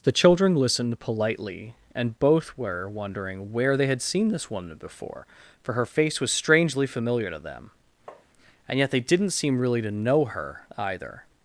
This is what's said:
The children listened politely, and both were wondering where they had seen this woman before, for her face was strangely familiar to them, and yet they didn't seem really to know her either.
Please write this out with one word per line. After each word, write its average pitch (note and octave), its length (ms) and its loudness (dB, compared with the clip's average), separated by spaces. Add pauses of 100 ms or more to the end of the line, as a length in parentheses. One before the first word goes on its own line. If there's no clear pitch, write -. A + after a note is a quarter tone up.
The C3 80 4
children F3+ 440 6
listened A#2+ 460 0
politely, A2 760 -4 (180)
and A#2+ 280 -4
both D#3 360 4
were F#2+ 320 -6
wondering G2+ 640 -8
where C3 240 2
they C#3 100 2
had C3 140 0
seen G#3+ 300 0
this F3 180 -4
woman F2 300 -8
before, - 480 -14 (340)
for B2 120 -6
her A#2+ 140 0
face D#3 340 0
was C3 100 0
strangely D#3 560 2
familiar A#2 440 -2
to D#2 100 -10
them, C#2 300 -14 (960)
and C3 120 -2
yet C#3 100 2
they C3 100 2
didn't F3 320 2
seem C3+ 280 0
really A#2+ 220 0
to G#2+ 100 -4
know B2 340 2
her D#2 360 -10 (160)
either. F#2+ 480 -6 (180)